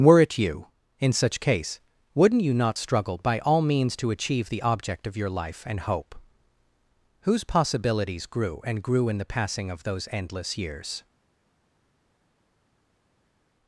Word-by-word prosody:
Were 165 +4 +12
it 155 -6 +5
you, 105 -5 -1 0.3
in 135 -2 +3
such - - +2
case - - 0 0.4
wouldn't 210 +10 +7
you 140 - +2
not 115 -2 +1
struggle 95 -4 -1
by 110 +5 0
all 155 +2 +4
means 140 -5 +2
to 120 -4 -1
achieve 115 -1 -2
the 110 +1 -5
object 110 -4 -2
of 110 - -9
your 100 -2 -2
life 85 -3 -7
and 105 -3 -5
hope; 85 - -4 1.1
whose 210 +3 +2
possibilities 105 - 0
grew 105 -10 -4
and 110 -4 -4
grew 125 -1 +2
in 105 - -2
the 100 - -5
passing 100 -4 -3
of 85 -3 -12
those 95 -3 -4
endless 95 -4 -5
years? - - -7
110 Hz, 150 wpm, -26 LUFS, 95-130 Hz, 1.1 s, Were